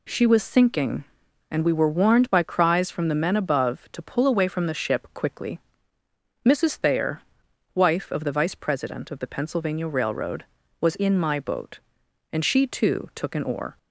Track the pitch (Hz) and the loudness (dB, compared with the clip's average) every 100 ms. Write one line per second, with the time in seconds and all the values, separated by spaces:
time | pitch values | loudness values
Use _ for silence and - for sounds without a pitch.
0 | - - 233 226 - 254 247 156 131 139 | -10 0 4 4 4 4 4 2 -2 -4
1 | - _ _ _ _ 160 165 160 156 156 | -10 _ _ _ _ 0 0 2 2 4
2 | 208 240 254 180 170 - 165 170 185 - | 4 4 4 2 0 2 2 2 0 -2
3 | 165 151 160 208 180 143 127 127 - - | 0 0 0 0 0 0 0 -2 -12 -16
4 | - - 269 214 185 - 170 151 - 127 | -4 0 2 2 0 0 -2 -4 -2 -2
5 | - - 147 - - 175 _ _ _ _ | -4 -6 -6 -4 -10 -10 _ _ _ _
6 | _ _ _ _ 233 285 320 - 151 127 | _ _ _ _ 2 2 0 0 -2 0
7 | - 151 _ _ _ _ _ 185 180 175 | -2 -6 _ _ _ _ _ 2 2 2
8 | - 151 147 147 170 - - 139 - 123 | -4 -4 -2 -2 -2 -4 -4 -4 -4 -8
9 | - 139 - - 151 170 156 156 160 139 | -10 -10 -8 -6 -4 -4 -4 -4 -4 -2
10 | 110 107 87 110 - _ _ _ 165 - | -2 -4 -6 -8 -12 _ _ _ -2 0
11 | 196 190 160 147 143 65 50 - _ _ | 0 2 0 -2 -4 -6 -8 -18 _ _
12 | _ _ _ 160 - 262 269 - 190 - | _ _ _ -4 0 0 0 0 0 0
13 | - - 143 151 135 110 - - _ | -6 -8 -6 -4 -4 -6 -8 -12 _